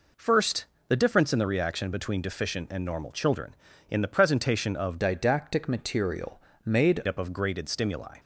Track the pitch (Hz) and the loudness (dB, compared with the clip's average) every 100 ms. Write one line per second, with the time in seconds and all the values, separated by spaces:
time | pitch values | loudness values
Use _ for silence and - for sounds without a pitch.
0 | _ _ - 226 - - - _ _ 131 | _ _ 2 2 2 -4 -10 _ _ 2
1 | 233 202 151 120 98 95 85 - 95 92 | 4 4 4 2 2 0 -2 -2 -6 -4
2 | - 98 90 - 98 95 85 95 90 82 | -4 -2 -4 -4 -4 -4 -6 -6 -4 -6
3 | 71 - 151 101 60 - - - _ 104 | -8 -2 0 0 -4 -14 -20 -20 _ -2
4 | 98 - 185 135 - 113 107 85 95 87 | 0 4 4 4 2 0 -2 -2 -4 0
5 | 98 92 117 143 - 156 - 120 - 117 | -2 2 2 0 -2 -4 -2 -4 -2 -2
6 | 95 85 - - _ _ 110 110 165 170 | -2 -2 -8 -12 _ _ 0 4 4 4
7 | 98 95 90 90 98 90 76 - 107 78 | -2 -4 -6 -2 -2 -2 -6 -2 -2 -2
8 | - - | -10 -18